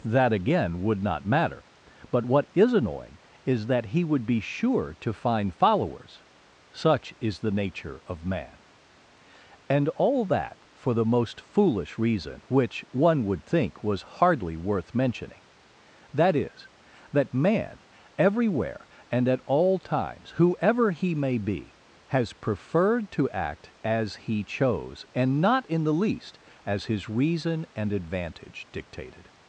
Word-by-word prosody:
That 125 +1 +4
again 90 -3 +1
would 105 -1 0
not 105 - -2
matter, - - +1 0.5
but 120 -2 +1
what 135 +4 +3
is 215 +8 +6
annoying 210 - -1 0.3
is 125 -5 0
that 120 -3 +1
he 170 - +1
would 145 -8 0
be 120 -1 +1
sure 225 - -1
to 115 - -2
find 105 -4 -1
followers, - - +1 0.5
such - - +1
is 105 -7 -3
the 110 -2 -2
nature 100 -2 -5
of 90 -2 -10
man. 95 0 -6 1.1
And 145 +3 +3
all 250 +7 +2
that - - -1
for 125 - -2
the 115 -1 +2
most 120 0 +1
foolish 205 -11 +1
reason, 110 -8 -2
which, 130 -2 +1
one 150 -1 +4
would 95 -7 -2
think, - - -1
was 105 -3 -2
hardly 160 - +2
worth 95 +4 -4
mentioning: 125 -2 -2 0.7
that - - +5
is, - - -4 0.4
that 140 -3 +1
man 185 +12 +1 0.4
everywhere 200 - +1 0.3
and 125 +1 +2
at 130 0 +2
all 175 +8 +3
times, 170 - -5
whoever 200 +6 +4
he 170 +2 -2
may 135 -5 0
be, 100 -3 -6 0.3
has - - 0
preferred 205 +6 0
to 140 -4 0
act - - -6
as 110 -3 -1
he 105 -4 -4
chose 65 +3 -2
and 130 +4 +2
not 260 +1 +4
in 165 -1 0
the 155 0 +2
least 210 +7 -2 0.2
as 100 0 -3
his 105 -3 -3
reason 160 +6 0
and 105 -1 -3
advantage 90 -3 -7
dictated. - - -13
125 Hz, 145 wpm, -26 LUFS, 105-165 Hz, 1.1 s, is